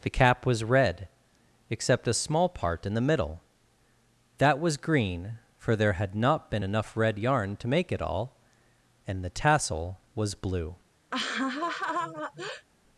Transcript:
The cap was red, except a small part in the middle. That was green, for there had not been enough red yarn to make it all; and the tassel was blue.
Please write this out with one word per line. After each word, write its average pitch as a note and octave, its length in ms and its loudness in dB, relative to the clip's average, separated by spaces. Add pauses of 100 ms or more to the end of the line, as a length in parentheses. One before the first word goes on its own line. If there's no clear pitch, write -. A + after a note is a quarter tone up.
The - 80 -4
cap - 360 4
was A#2 180 2
red, A2 440 2 (600)
except - 380 0
a A#2+ 60 0
small D#3+ 360 0
part E2+ 360 -4
in G2+ 100 -2
the A#2 120 0
middle. E2+ 340 -2 (960)
That C#3 200 4
was D#3 180 0
green, G#2 560 0 (260)
for A#2 160 0
there G#2 180 4
had G2 220 -4
not B2+ 340 0
been G#2 140 -2
enough G2+ 340 -2
red A2 240 2
yarn G#2 380 0
to - 100 -8
make D#3+ 240 0
it F#2+ 100 -2
all; E2+ 360 -4 (720)
and F#2 160 -4
the F2+ 40 -4
tassel F#2 680 0 (160)
was G#2 200 -2
blue. F2 400 -4 (2250)